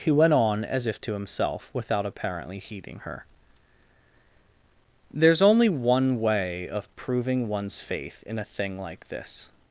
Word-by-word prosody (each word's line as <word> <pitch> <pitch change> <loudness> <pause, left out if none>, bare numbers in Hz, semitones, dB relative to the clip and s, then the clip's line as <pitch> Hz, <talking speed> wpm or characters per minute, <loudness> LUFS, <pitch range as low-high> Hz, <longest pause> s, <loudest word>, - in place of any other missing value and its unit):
He 165 - 0
went 155 +2 +6
on 110 -4 +2
as 130 -2 -2
if 110 - -3
to 110 - -5
himself 100 -1 -2
without 100 0 -2
apparently 90 -1 -7
heeding 100 -1 -13
her. - - -11 1.9
"There's 160 +4 +6
only 220 +3 +7
one 130 - +2
way 95 -5 -1
of 105 - -8
proving 125 -1 -2
one's 100 -1 -2
faith - - -8
in 110 +1 -6
a - - -4
thing 100 -2 -6
like 95 - -11
this." - - 0
110 Hz, 150 wpm, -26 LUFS, 100-130 Hz, 1.9 s, only